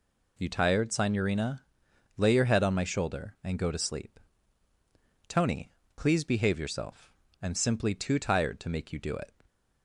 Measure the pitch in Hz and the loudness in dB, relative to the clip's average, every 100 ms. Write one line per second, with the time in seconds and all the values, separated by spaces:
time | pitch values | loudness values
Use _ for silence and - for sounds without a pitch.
0 | _ _ _ _ 92 - 90 95 113 - | _ _ _ _ -6 2 4 4 2 0
1 | 101 101 98 101 113 135 _ _ _ _ | 0 2 0 0 -2 -6 _ _ _ _
2 | _ - 104 127 120 104 98 92 90 - | _ 2 4 6 6 4 4 2 0 -2
3 | 82 71 101 _ 95 90 87 80 - 78 | -4 -4 -12 _ -6 -2 -2 -2 -4 -6
4 | - - _ _ _ _ _ _ _ _ | -10 -20 _ _ _ _ _ _ _ _
5 | _ _ _ - 160 71 - _ _ - | _ _ _ 0 0 -2 -8 _ _ -4
6 | 143 165 143 117 107 80 73 - 52 - | 0 0 0 0 2 0 -4 -6 -8 -14
7 | - _ _ _ 92 87 123 113 113 98 | -20 _ _ _ -4 -2 0 0 -2 -2
8 | - 139 - 95 76 - 92 80 - 76 | -2 -2 2 0 0 -4 -6 -6 -6 -8
9 | 76 - - _ _ _ _ _ | -6 -8 -10 _ _ _ _ _